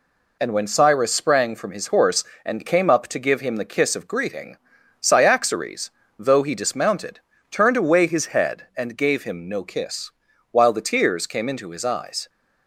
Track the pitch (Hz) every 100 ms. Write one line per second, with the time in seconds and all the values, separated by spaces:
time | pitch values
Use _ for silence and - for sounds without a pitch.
0 | _ _ _ _ 123 104 104 - 147 143
1 | 117 - - 139 117 110 104 98 - 208
2 | 101 90 - - - 110 - 170 185 123
3 | - 139 127 131 131 113 98 - 143 98
4 | - 233 226 71 62 62 _ _ _ _
5 | - 127 156 254 - 98 62 50 - _
6 | _ - 107 139 143 104 98 127 175 202
7 | - - _ _ _ - 220 247 156 175
8 | 175 165 - 127 80 57 - - 120 110
9 | 143 143 117 87 87 101 92 139 - -
10 | - _ _ _ _ 117 120 107 - 254
11 | 165 87 - 117 120 131 95 85 123 107
12 | - - - _ _ _